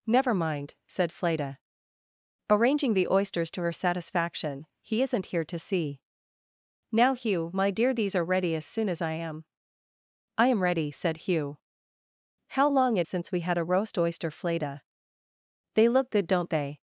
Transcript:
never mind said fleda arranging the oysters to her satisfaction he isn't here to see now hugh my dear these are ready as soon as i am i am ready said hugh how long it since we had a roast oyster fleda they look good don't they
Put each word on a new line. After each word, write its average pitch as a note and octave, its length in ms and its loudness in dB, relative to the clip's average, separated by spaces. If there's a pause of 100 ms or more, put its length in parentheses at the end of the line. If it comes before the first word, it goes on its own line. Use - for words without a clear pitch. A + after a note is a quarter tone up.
never B3 260 2
mind D#3 420 -2 (120)
said E3+ 240 -2
fleda D3+ 480 -2 (880)
arranging A#3 440 2
the F#3+ 140 2
oysters F#3 420 0
to - 120 -8
her E3+ 100 0
satisfaction E3+ 960 -4 (160)
he A3 200 -2
isn't B3 260 -2
here E3 180 -2
to F3 120 -8
see D#3+ 440 -4 (920)
now A#3+ 220 4
hugh F#3+ 400 -2
my G3 180 2
dear A3+ 220 2
these G#3+ 200 -2
are F3 120 0
ready F3+ 300 0
as D#3 100 -4
soon A3 240 -2
as E3+ 120 -2
i G#3+ 120 -2
am D#3+ 320 -8 (920)
i A#3+ 100 4
am A#3 140 2
ready E3+ 300 0
said E3 400 -2
hugh D3 280 -2 (920)
how C#4 180 2
long B3+ 300 4
it E3+ 100 0
since - 260 -4
we F3+ 80 0
had E3+ 160 -2
a E3+ 80 0
roast F#3 340 0
oyster E3+ 320 -2
fleda D3+ 520 -4 (920)
they A3+ 120 6
look C4 220 2
good G3 180 0
don't F3 220 0
they D3 320 -4 (120)